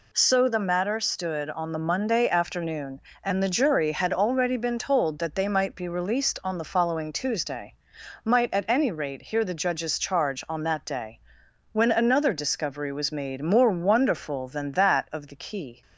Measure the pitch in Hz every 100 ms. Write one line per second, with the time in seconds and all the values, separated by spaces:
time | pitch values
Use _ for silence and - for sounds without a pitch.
0 | _ - - 254 254 220 190 180 196 220
1 | - - 170 151 147 151 160 160 160 185
2 | 214 233 240 175 165 175 165 156 139 135
3 | - - 185 190 190 175 285 220 156 151
4 | 180 180 214 262 247 247 240 240 - 277
5 | 165 151 165 - 196 196 196 - 180 175
6 | 185 254 269 - 190 180 160 185 170 165
7 | 156 - 262 147 - 127 101 _ _ -
8 | - - 214 247 240 202 196 262 277 156
9 | 143 139 - 220 202 170 180 160 165 -
10 | - 180 147 131 - 156 160 156 - 135
11 | 110 - - - _ _ _ 214 233 226
12 | 233 262 294 156 147 - 147 139 143 139
13 | 147 151 139 131 156 214 247 175 180 226
14 | 262 170 - 139 127 147 143 139 196 143
15 | - 156 143 143 - 208 135 117 _